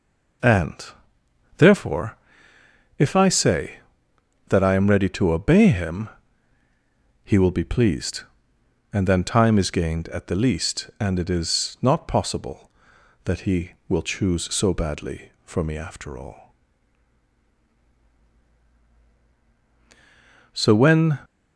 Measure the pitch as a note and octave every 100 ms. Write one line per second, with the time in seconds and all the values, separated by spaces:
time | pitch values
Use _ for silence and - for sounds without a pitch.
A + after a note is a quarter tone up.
0 | _ _ _ _ B2 G2+ D#2 - - -
1 | _ _ _ _ _ - E3 G#3 - D#2+
2 | A2 - _ _ _ _ _ _ _ _
3 | D3 F#3+ F#3+ - B2+ E2 - - _ _
4 | _ _ _ _ _ G2+ F#2+ F#2+ G2+ G2+
5 | F#2+ - F#2 E2 - F3+ A3+ F#2+ E2 F2
6 | A2 - _ _ _ _ _ _ _ _
7 | _ _ - G2+ F#2 F2 E2 - A2+ C2
8 | - - - _ _ _ _ _ _ G#2
9 | F#2+ F#2 E2+ A#2 A2+ G#2+ F2+ G2 E2 E2
10 | D#2+ F2 - F2+ B2+ F2 - - - _
11 | G2+ F2+ F2 F2 D#2+ - - - B2 D#3+
12 | - A2+ - - B1+ - _ _ _ _
13 | _ _ - F2+ G2+ F2+ F2 _ _ F2
14 | - - G2 E2+ - - G2+ E2+ D#2+ D2
15 | - C#2+ - _ - - D#2 D#2 D#2+ -
16 | D2+ B1+ C2 - - _ _ _ _ _
17 | _ _ _ _ _ _ _ _ _ _
18 | _ _ _ _ _ _ _ _ _ _
19 | _ _ _ _ _ _ _ _ _ _
20 | _ _ _ _ _ - - G#2+ C#3+ D#3+
21 | D#3+ C#3 - _ _